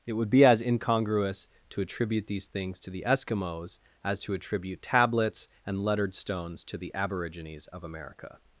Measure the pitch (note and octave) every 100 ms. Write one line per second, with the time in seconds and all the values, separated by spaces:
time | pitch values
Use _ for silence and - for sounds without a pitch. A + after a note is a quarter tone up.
0 | - A2 G#2+ B2+ C3+ A2+ A#2+ A#2 - A#2
1 | G#2+ G#2+ G2 G2 - _ _ - F#2 -
2 | A2+ A2 G#2 G2+ - G2+ F#2 F2+ - F#2
3 | A#2 C3+ - G#2+ F2 E2 F2 - _ _
4 | G2+ G2+ - F#2+ - G2+ F#2 F2+ - B2+
5 | A#2+ A#2 A2 - - _ - G2 G2+ G#2
6 | G2+ - - F#2 E2+ E2 - E2+ F2 F#2+
7 | G2 F#2 E2+ E2+ D#2+ D2+ - F2+ E2 D#2+
8 | C#2 - - - _ _